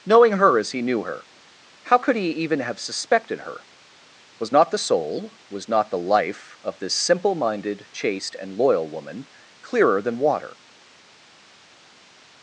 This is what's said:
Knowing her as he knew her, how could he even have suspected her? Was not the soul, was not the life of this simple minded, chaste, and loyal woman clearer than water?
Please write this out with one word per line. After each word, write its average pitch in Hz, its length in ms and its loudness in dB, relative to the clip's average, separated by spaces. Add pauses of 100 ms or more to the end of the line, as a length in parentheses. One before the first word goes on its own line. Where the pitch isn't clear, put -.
Knowing 226 280 6
her 185 240 4
as 104 140 0
he 127 100 -4
knew 120 220 0
her, 85 240 -10 (560)
how 247 160 4
could 247 180 0
he 190 140 -2
even 151 300 -2
have 120 180 -6
suspected - 600 -2
her? - 260 -14 (720)
Was 113 140 -6
not 151 180 6
the - 80 -4
soul, 101 600 -2 (120)
was 98 180 -10
not 107 220 0
the 95 80 -4
life 90 680 -2
of 101 160 -8
this 92 140 -6
simple 180 400 0
minded, 107 580 -4
chaste, - 480 -6
and 98 140 -12
loyal 98 380 2
woman 78 360 -12 (340)
clearer 127 400 2
than 117 180 -4
water? 135 380 -2 (1900)